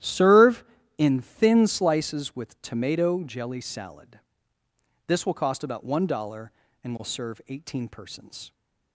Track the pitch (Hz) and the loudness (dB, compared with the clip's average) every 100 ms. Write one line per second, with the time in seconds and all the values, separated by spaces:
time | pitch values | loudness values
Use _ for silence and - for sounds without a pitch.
0 | - - 185 208 240 233 _ _ _ - | -10 2 8 10 8 4 _ _ _ 0
1 | 151 131 - _ 220 233 220 - 180 156 | 2 2 -4 _ 4 6 4 2 0 0
2 | 151 147 143 - 110 _ - 117 131 160 | -4 -8 -10 -12 -14 _ -8 -4 -2 0
3 | 175 180 151 120 120 127 - - 95 73 | 0 -2 -8 -10 -10 -10 -10 -12 -14 -16
4 | - - _ _ _ _ _ _ _ _ | -20 -20 _ _ _ _ _ _ _ _
5 | - 175 196 165 139 135 143 117 120 147 | -4 -2 -2 -4 -4 -4 -8 -8 -4 -2
6 | 185 123 107 110 113 _ _ _ 123 117 | -2 -4 -6 -12 -16 _ _ _ -12 -10
7 | 110 - 120 110 - 135 - 131 117 - | -10 -8 -10 -10 -14 -14 -10 -8 -8 -12
8 | 92 - 104 - - _ _ _ _ | -18 -20 -20 -20 -20 _ _ _ _